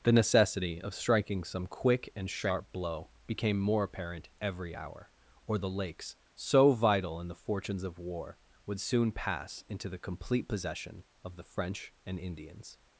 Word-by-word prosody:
The 120 - +7
necessity 100 -6 +6
of 100 0 -6
striking 105 -5 +2
some 90 +1 -5
quick 125 +5 +2
and 95 -2 -5
sharp - - -1
blow 85 -3 -5 0.2
became 110 -3 +1
more 105 +1 +3
apparent 85 -4 -7
every 90 -4 -4
hour, - - -11 0.4
or 110 - +1
the 95 -1 -3
lakes, 95 -3 -5 0.2
so 135 +1 +8
vital 100 -8 +3
in 85 0 -7
the 85 - -8
fortunes 100 0 -3
of 90 -3 -6
war, 85 -1 -8 0.3
would 100 -1 -4
soon 120 +3 +3
pass 100 - -4
into 100 -2 -6
the 90 - -8
complete 95 +8 -2
possession 95 -8 -5 0.2
of 90 -1 -10
the 85 - -13
French 90 +2 -6
and 95 -1 -5
Indians. 85 -2 -11
95 Hz, 165 wpm, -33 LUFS, 90-105 Hz, 0.4 s, so